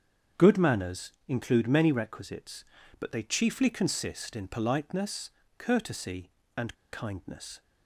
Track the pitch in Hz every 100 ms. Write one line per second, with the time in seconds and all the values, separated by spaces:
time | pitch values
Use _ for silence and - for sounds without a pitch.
0 | _ _ _ - 180 196 165 110 90 92
1 | - _ - 127 - 120 110 147 160 123
2 | 110 - 104 95 - - - - - -
3 | - 120 107 - 226 - 262 - 175 -
4 | 92 - - 113 92 113 113 143 - 185
5 | 202 - - _ _ _ - 240 - 117
6 | - 92 92 _ _ - 117 - _ -
7 | 113 95 - 76 - - _ _